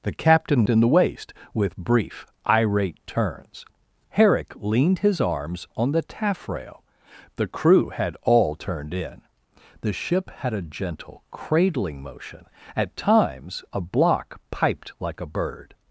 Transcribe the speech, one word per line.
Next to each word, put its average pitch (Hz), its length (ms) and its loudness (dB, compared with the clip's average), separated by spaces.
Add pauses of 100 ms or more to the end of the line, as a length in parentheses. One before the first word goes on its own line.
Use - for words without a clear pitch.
The 101 80 -2
captain 151 560 4
in 113 140 6
the 120 60 6
waist 143 440 2 (220)
with 101 240 0
brief, 110 480 -2 (200)
irate 101 600 2
turns; - 580 -4 (460)
Herrick 160 460 2
leaned 127 420 2
his 202 220 0
arms 85 460 -2 (120)
on 127 140 0
the 160 100 0
taffrail; 101 840 -6 (540)
the 107 100 -2
crew 175 420 4
had 92 340 -4
all 110 320 4
turned 78 360 -6
in. 82 300 -6 (580)
The 107 140 -2
ship - 360 -2
had - 220 -6
a 101 100 -4
gentle, - 680 -8
cradling 135 720 0
motion; - 440 -14 (300)
at 107 200 -2
times 92 760 0
a 101 80 -2
block 120 600 0 (100)
piped - 500 -2
like 85 200 -6
a 87 60 -6
bird. 76 480 -6 (160)